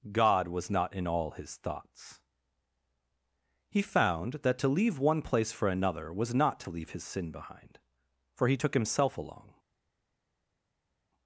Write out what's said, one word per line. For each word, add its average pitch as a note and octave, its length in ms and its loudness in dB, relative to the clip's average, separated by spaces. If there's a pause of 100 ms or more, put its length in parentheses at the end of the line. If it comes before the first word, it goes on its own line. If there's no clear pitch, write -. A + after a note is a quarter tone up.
(100)
"God G2+ 360 4
was F2 240 -4
not F#2 240 0
in F#2 100 -2
all E2 260 0
his - 260 -12
thoughts." - 640 -10 (1500)
He G3+ 140 2
found G#2+ 580 0
that B2+ 160 2
to C#3 100 0
leave F3 300 2
one D3+ 240 2
place A2+ 300 0
for - 160 0
another F2+ 440 0
was A2+ 220 -4
not C3+ 280 2
to - 100 -10
leave E2 180 -8
his E2 140 -10
sin F2 280 -6
behind, - 460 -16 (560)
for B2+ 140 2
he C3+ 100 4
took C#3 160 0
himself C3 420 2
along. - 380 -12 (1700)